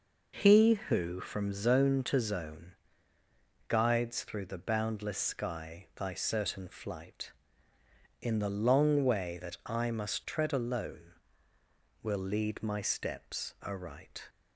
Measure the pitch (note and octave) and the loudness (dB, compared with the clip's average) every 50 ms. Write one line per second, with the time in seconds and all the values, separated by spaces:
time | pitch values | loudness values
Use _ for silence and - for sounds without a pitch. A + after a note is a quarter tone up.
0 | _ _ _ _ _ _ - - - G3+ G#3 G#3+ A3 A3+ A3+ G#3 - - B2 F#2+ | _ _ _ _ _ _ -14 4 8 10 10 10 10 8 6 2 2 0 0 2
1 | E2+ F2 F2+ F#2 - - - G#2+ G2+ G2+ G2 G2+ G#2 A#2 B2+ C3+ C#3 C#3 C#3 C3+ | 2 -2 -4 -6 -8 -6 -4 -2 -2 -2 -2 0 4 4 6 6 6 4 2 2
2 | B2 - - C3 A2+ G#2+ G#2 F2+ E2 D#2 D#2 E2 E2+ F2+ - _ _ _ _ _ | 0 0 0 0 0 0 -2 -4 -4 -6 -10 -12 -14 -18 -20 _ _ _ _ _
3 | _ _ _ _ _ _ _ _ _ _ _ _ _ _ - A2 A2+ A#2+ A#2+ A#2 | _ _ _ _ _ _ _ _ _ _ _ _ _ _ 2 2 4 4 4 2
4 | A#2+ A#2 - - - - - G#2 G2 - F#2+ F2 - - A2 A2 A2 A2 A2 G2+ | 0 -2 -4 -10 -8 -6 -6 -6 -6 -6 -8 -8 -2 0 0 2 2 0 -2 -2
5 | G#2 G#2 G2 - - - - - G#2+ F#2+ E2+ E2 D#2+ D#2+ E2 F#2 F#2+ _ _ - | -4 -4 -4 -4 -4 -6 -4 -4 -4 -4 -4 -4 -8 -10 -12 -14 -16 _ _ -6
6 | G2+ F#2+ F2+ - - - - G#2+ G2+ - - F#2+ F#2 F2 - - - A2 F2+ D#2 | -4 -4 -4 -4 -4 -2 -2 -2 -2 -2 -4 -6 -10 -10 -12 -10 -8 -8 -8 -8
7 | E2 F2+ _ _ - - - _ _ _ _ _ _ _ _ _ _ _ - _ | -10 -14 _ _ -16 -16 -16 _ _ _ _ _ _ _ _ _ _ _ -20 _
8 | - _ _ _ - A#2+ A2+ G#2+ G#2 G2+ G2+ G2+ A2 A#2+ C3 C#3 D3+ D3+ D3 C#3+ | -20 _ _ _ -4 -2 -2 0 0 -2 -2 2 4 4 6 6 6 4 4 4
9 | C#3 B2+ A2+ G2+ F#2 F2 E2+ F2 F2 F2 - - _ - A2+ A#2 A#2+ A#2+ A#2 A2 | 4 2 2 2 0 -4 -6 -6 -8 -10 -10 -10 _ -4 -2 -2 0 -2 -2 -4
10 | G#2 G2+ - - _ - - - D#3 D3 D3 B2+ A#2+ A#2+ B2+ A2+ F2+ D2+ - D#2+ | -4 -4 -6 -8 _ -6 -2 -2 0 0 0 -2 -2 -2 -2 -2 -4 -6 -8 -12
11 | - - - _ _ _ _ _ _ _ _ _ _ _ _ _ _ _ _ _ | -18 -20 -20 _ _ _ _ _ _ _ _ _ _ _ _ _ _ _ _ _
12 | - G#2+ G#2 G2 F#2+ F#2+ G2+ G#2+ G#2+ G#2+ G#2+ - - G#2+ G#2 G#2 G2 - - - | -4 -2 -2 -2 -2 0 0 0 0 -2 -2 -4 -4 -2 -2 -2 -2 -4 -6 -4
13 | - F2 C#2 - _ _ - - - - - _ - - G2+ F#2 F2+ D#2+ C#2+ D#2+ | -4 -6 -6 -6 _ _ -10 -8 -8 -10 -12 _ -8 -8 -6 -6 -6 -10 -10 -12
14 | - - - - - - _ _ _ _ _ | -16 -16 -16 -16 -16 -16 _ _ _ _ _